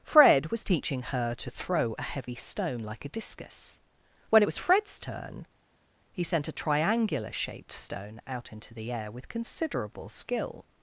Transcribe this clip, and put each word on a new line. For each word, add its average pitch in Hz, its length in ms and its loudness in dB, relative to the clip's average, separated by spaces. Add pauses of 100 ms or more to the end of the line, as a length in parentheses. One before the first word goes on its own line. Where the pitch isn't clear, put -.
Fred 160 480 8
was 226 120 0
teaching 151 400 0
her 120 320 -2
to - 160 -4
throw 135 460 0
a 135 60 -6
heavy 127 320 -6
stone 135 480 -4
like 107 220 -8
a 143 40 -6
discus. - 680 -6 (520)
When 214 140 8
it 208 40 6
was - 120 0
Fred's - 420 2
turn, - 480 -8 (640)
he 180 120 -2
sent 160 240 0
a 151 100 -6
triangular 160 720 0
shaped - 400 -6
stone 104 560 -6
out 123 240 -8
into 107 220 -10
the 113 180 -6
air 110 180 -4
with 120 180 -12
considerable 127 840 0
skill. - 560 -4 (160)